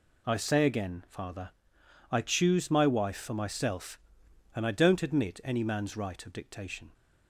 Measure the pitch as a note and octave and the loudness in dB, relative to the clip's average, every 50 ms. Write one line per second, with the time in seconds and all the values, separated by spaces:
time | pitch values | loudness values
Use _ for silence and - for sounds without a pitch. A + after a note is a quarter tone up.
0 | _ _ _ _ _ A#2 A2+ G#2+ - - D3+ D3 D3+ C#3+ A#2+ A#2+ G2+ F#2 F2+ F2 | _ _ _ _ _ -4 -4 -2 0 2 4 4 4 4 2 0 -4 -4 -6 -10
1 | - _ - - F#2+ F2+ F2 F#2+ F#2 F#2 _ _ _ _ _ _ _ _ - - | -12 _ -12 -10 -10 -8 -8 -10 -12 -12 _ _ _ _ _ _ _ _ -20 -20
2 | - _ - A#2 A2+ - - - F3 F3+ F3+ F3+ - - D#3 D3+ D3+ D3 B2 A2 | -8 _ -2 -2 0 0 0 2 4 4 4 2 0 2 4 4 6 4 4 2
3 | G2+ G2 F#2+ - - - A#2 G#2+ G#2+ G2+ - - - A#2+ F#2+ F2 - - - _ | 0 0 -4 -8 -8 -6 -4 -4 -4 -4 -4 -2 -2 -2 -2 -4 -8 -14 -16 _
4 | - _ - _ - - - - _ _ _ A#2 A2 A2+ G#2+ - D#3+ F3+ F#3 F3 | -20 _ -20 _ -20 -20 -20 -20 _ _ _ -2 -2 -2 4 6 6 6 6 4
5 | E3+ C3+ C#3+ D3 A#2 F2+ - - - C3 B2 A#2+ A2 A2 A2 G#2 G2+ F#2+ - G#2 | 0 0 2 0 0 0 -4 -8 -6 -2 0 0 0 0 0 -2 -4 -4 -4 -6
6 | G2+ F#2+ F2+ - - F#2 - - - _ - - G2 F2+ - - E2 D#2 - _ | -6 -6 -6 -10 -16 -12 -10 -12 -12 _ -12 -12 -10 -10 -10 -12 -14 -18 -20 _
7 | _ _ _ _ _ | _ _ _ _ _